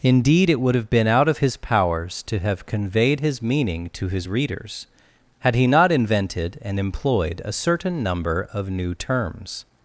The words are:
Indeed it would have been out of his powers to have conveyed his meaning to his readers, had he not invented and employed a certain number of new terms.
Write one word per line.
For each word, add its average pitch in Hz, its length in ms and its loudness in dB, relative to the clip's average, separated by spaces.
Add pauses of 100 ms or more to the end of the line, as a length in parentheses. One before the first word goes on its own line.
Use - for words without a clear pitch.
Indeed 135 460 4
it 131 100 2
would 123 160 2
have 113 140 -2
been 113 180 2
out 123 200 4
of 156 120 -2
his 135 180 0
powers 90 640 -2
to 107 160 -4
have 95 260 -4
conveyed 113 560 0
his 139 220 -2
meaning 113 540 -2
to 95 140 -4
his 90 200 -4
readers, 110 640 -6 (520)
had 127 140 2
he 127 140 4
not 170 240 6
invented 101 720 0
and 98 180 -4
employed 95 640 0
a 101 80 -6
certain 170 500 -2
number 87 500 -2
of 101 180 -4
new 90 240 -4
terms. - 720 -6 (180)